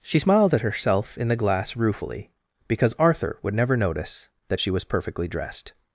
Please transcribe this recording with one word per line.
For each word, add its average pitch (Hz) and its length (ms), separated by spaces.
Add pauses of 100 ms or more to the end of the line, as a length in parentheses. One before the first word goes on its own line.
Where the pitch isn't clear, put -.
She - 180
smiled 190 380
at 110 60
herself 104 580
in 120 100
the 117 80
glass 98 400
ruefully, 104 540 (360)
because 113 320
Arthur - 440
would 98 120
never 123 220
notice 82 520 (200)
that 92 120
she - 120
was 92 140
perfectly 87 440
dressed. - 460 (200)